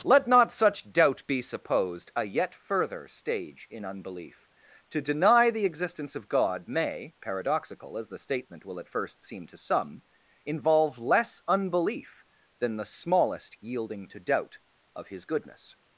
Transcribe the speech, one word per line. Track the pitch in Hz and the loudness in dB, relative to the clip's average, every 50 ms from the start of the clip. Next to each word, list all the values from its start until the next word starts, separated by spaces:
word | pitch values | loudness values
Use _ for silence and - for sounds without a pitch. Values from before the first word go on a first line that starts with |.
| - | 6
Let | - 254 285 - | 8 6 6 8
not | 233 247 247 233 - | 8 6 6 6 6
such | - - 220 202 - - - 208 | 2 4 4 4 4 2 -12 0
doubt | - 165 165 143 135 - - | 4 6 6 6 4 0 -4
be | - 139 127 117 | -2 -2 -2 -2
supposed | - - 104 _ - 139 113 95 90 87 87 - - _ | -4 -4 -6 _ 0 2 2 2 2 -2 -8 -12 -6 _
a | 123 113 | -4 -4
yet | 101 98 143 185 180 - | -2 0 -2 -2 -2 -6
further | - _ - 202 190 165 107 98 82 71 | -18 _ -2 0 0 0 -2 -4 -10 -12
stage | 69 - - - 160 127 104 90 76 69 69 - _ | -14 -16 -10 -4 -4 -4 -4 -4 -8 -12 -18 -18 _
in | 113 113 101 | -12 -10 -10
unbelief. | 95 98 98 95 98 92 90 82 71 - _ _ _ _ _ _ _ - - _ _ | -8 -8 -8 -10 -10 -10 -10 -12 -14 -16 _ _ _ _ _ _ _ -20 -20 _ _
To | - 151 | -6 -4
deny | - 147 147 151 175 208 240 240 240 240 | -2 -2 0 4 6 6 6 6 6 4
the | 208 220 202 | 2 2 -2
existence | 180 156 147 180 170 - - 147 143 - | -2 -2 -2 -6 -6 -4 -8 -8 -6 -6
of | 139 113 | -8 -6
God | _ - 131 113 95 92 92 87 | _ 2 2 2 2 0 -4 -6
may, | 104 127 160 160 113 78 80 107 160 _ _ | -4 -2 -2 -2 -2 -4 -8 -10 -12 _ _
paradoxical | - - 95 95 90 131 151 156 - - 101 _ - 67 82 113 | -8 -6 -6 -4 -2 -2 -2 -2 -4 -8 -14 _ -12 -10 -8 -8
as | 113 - | -8 -8
the | 98 | -10
statement | 90 - - 135 127 127 _ 85 80 - | -12 -6 -4 -4 -6 -6 _ -18 -16 -12
will | 95 92 90 | -10 -10 -10
at | 85 | -10
first | - - 117 101 90 - _ - | -6 -4 -4 -4 -4 -8 _ -12
seem | - 113 95 85 - | -10 -10 -10 -12 -12
to | - | -10
some, | - - - 190 143 87 73 76 - _ _ _ _ _ _ _ _ _ | -10 -4 -2 0 -2 -2 -4 -12 -18 _ _ _ _ _ _ _ _ _
involve | - 151 151 117 160 156 156 156 151 127 117 | -6 -6 -2 2 4 4 4 4 2 -2 -6
less | 117 127 170 226 226 - - - _ - | 0 2 2 2 2 0 -2 -2 _ 0
unbelief | 185 196 196 185 165 180 165 196 240 165 - - - - _ _ _ _ _ _ _ _ | 0 2 2 0 0 2 0 0 -2 -4 -10 -14 -20 -20 _ _ _ _ _ _ _ _
than | 123 117 110 | -2 -2 -2
the | 107 104 | -4 -4
smallest | - - - - 165 180 185 147 110 90 80 - - - _ | -2 -2 -2 2 2 4 4 4 2 0 -6 -10 -14 -14 _
yielding | 101 113 123 120 113 101 107 101 95 90 | -10 -6 -6 -6 -4 -6 -8 -10 -10 -14
to | - 104 | -16 -10
doubt | 90 - 139 110 78 - - - _ _ _ _ _ _ _ | -2 0 0 0 0 -4 -14 -20 _ _ _ _ _ _ _
of | - 85 - | -14 -12 -10
his | 98 92 - | -12 -12 -6
goodness. | - 156 147 - - - - - - - _ _ _ _ | -4 -4 -4 -4 -6 -18 -14 -14 -14 -16 _ _ _ _